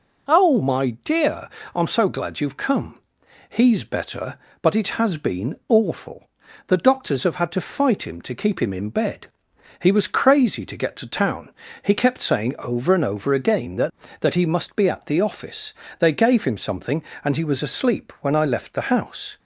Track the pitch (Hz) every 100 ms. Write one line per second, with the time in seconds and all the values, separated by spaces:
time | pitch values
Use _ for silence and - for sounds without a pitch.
0 | _ _ - 330 370 247 135 131 135 117
1 | - 330 311 87 - - - - 165 -
2 | 196 - 87 117 143 - - 269 87 -
3 | _ _ _ - _ - 247 202 110 90
4 | - - - - _ _ 160 208 - -
5 | 226 151 113 90 113 190 _ 226 202 -
6 | - - _ _ _ - - 180 254 262
7 | - 139 175 - 170 185 - - 277 214
8 | - 85 - 120 214 - 107 95 104 214
9 | 226 - - _ _ _ _ - 185 202
10 | - - 262 285 240 - 92 98 131 -
11 | 123 - 196 82 80 _ - - - 208
12 | 247 254 - 113 113 139 123 120 135 185
13 | 113 101 139 139 135 202 117 92 151 _
14 | - - - 175 170 165 - - 190 -
15 | - 151 208 - - - - - - -
16 | 165 139 233 247 139 104 - 92 - 156
17 | - - 143 139 156 135 139 - 254 -
18 | - - 139 151 151 120 - - - 240
19 | - - - -